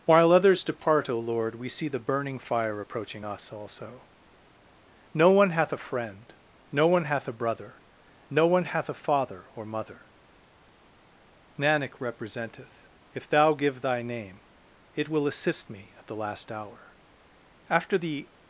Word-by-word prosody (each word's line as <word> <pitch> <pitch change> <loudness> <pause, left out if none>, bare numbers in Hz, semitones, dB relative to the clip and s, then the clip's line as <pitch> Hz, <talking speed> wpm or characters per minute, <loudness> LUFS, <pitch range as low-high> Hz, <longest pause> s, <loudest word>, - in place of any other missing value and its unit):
While 165 +1 +8
others 185 +1 +7
depart, 155 -3 +1
O 115 - -1
Lord, 115 -1 -3
we 125 +2 -8
see 155 +5 -1
the 140 - -4
burning 135 +2 -3
fire 110 -3 -2
approaching 105 0 -9
us 100 -2 -7
also. 105 -1 -12 1.1
No 165 +3 +7
one 200 0 +7
hath 160 -2 0
a - - -3
friend, 115 -4 -8 0.4
no 150 +2 +4
one 175 -1 +4
hath 140 -2 -2
a 130 - -5
brother, 115 -2 -6 0.5
no 155 +3 +4
one 180 0 +3
hath 160 +1 -3
a - - -4
father 135 - -2
or 110 -2 -10
mother. 110 -1 -9 1.6
Nanak 145 -3 +1
representeth, 115 -2 -9 0.3
if - - -10
Thou 150 +1 +6
give 145 -3 -2
Thy 125 -3 -1
name, 110 -5 -9 0.5
it 150 0 -3
will 150 -2 0
assist 165 +3 +2
me 100 -3 -17
at - - -24
the 110 - -10
last 105 0 -6
hour. 105 -2 -13 0.7
After 165 +4 +2
the 155 -5 -4
130 Hz, 150 wpm, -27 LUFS, 110-155 Hz, 1.6 s, While